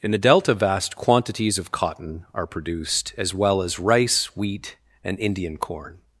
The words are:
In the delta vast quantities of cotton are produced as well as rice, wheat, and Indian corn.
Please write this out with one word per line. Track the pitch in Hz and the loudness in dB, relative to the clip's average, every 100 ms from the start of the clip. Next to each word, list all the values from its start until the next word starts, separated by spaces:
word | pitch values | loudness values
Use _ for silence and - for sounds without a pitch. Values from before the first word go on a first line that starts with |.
In | 107 | 0
the | 104 | 4
delta | 123 175 190 | 6 6 6
vast | 107 101 95 - | 2 2 0 -4
quantities | - - 123 120 104 110 95 | -4 4 4 2 -4 -2 -2
of | 87 | -4
cotton | - 85 78 78 80 - | -4 -4 -4 -12 -12 -10
are | - 85 | -8 -6
produced | 85 80 85 78 - - - | -8 -6 -6 -4 -4 -6 -6
as | 92 | -6
well | 95 101 98 | 0 2 2
as | 87 - | 0 -2
rice, | 95 120 120 - - | 4 4 4 0 -2
wheat, | - 101 101 - - _ _ | -6 -6 -6 -12 -18 _ _
and | 92 95 | -8 -2
Indian | 107 95 85 78 | -2 -2 -4 -6
corn. | - 85 76 - _ _ | -8 -8 -10 -20 _ _